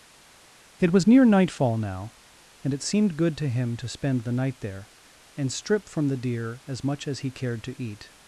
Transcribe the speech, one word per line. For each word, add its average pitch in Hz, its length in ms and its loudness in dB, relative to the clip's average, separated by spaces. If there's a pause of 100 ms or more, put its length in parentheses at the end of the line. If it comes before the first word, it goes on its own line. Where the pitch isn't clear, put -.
(800)
It 175 120 4
was 185 140 6
near 254 200 10
nightfall 160 500 4
now, 101 360 -6 (520)
and 135 80 -2
it 139 80 -6
seemed 208 340 0
good 156 220 0
to 156 120 -4
him 120 280 -2
to 117 120 -10
spend 131 340 -2
the 120 100 -4
night 127 280 -4
there, 95 280 -12 (480)
and 135 160 -4
strip - 380 -4
from 147 180 -2
the 135 80 -2
deer 117 500 -6
as 131 200 -8
much 139 240 -4
as 135 100 -6
he 131 120 -6
cared 120 340 -8
to 127 180 -12
eat. 104 300 -12 (140)